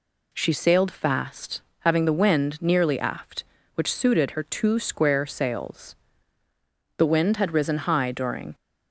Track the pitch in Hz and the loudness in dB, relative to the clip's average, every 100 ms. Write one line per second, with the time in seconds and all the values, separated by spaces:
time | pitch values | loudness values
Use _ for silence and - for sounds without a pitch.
0 | _ _ _ - - 151 - 175 190 - | _ _ _ -4 -2 0 4 4 2 -2
1 | 147 131 135 - - - _ _ 170 165 | 0 0 -4 -12 -14 -14 _ _ 2 4
2 | 160 156 208 151 143 147 170 180 165 139 | 2 2 4 4 0 -2 0 2 2 0
3 | - - - - - _ _ - 165 - | -4 -6 -14 -18 -18 _ _ -6 -4 0
4 | 247 202 139 - 151 - 214 226 - - | 2 2 0 -4 -8 -2 0 0 -4 0
5 | 151 139 143 - 131 110 64 - - - | 2 2 -2 -4 -4 -2 -8 -12 -20 -20
6 | _ _ _ _ _ _ _ _ _ - | _ _ _ _ _ _ _ _ _ 0
7 | 160 160 180 208 190 160 151 151 165 156 | 2 4 2 0 0 0 0 -2 0 0
8 | 127 123 127 120 - - _ _ _ | 0 -4 -4 -6 -10 -16 _ _ _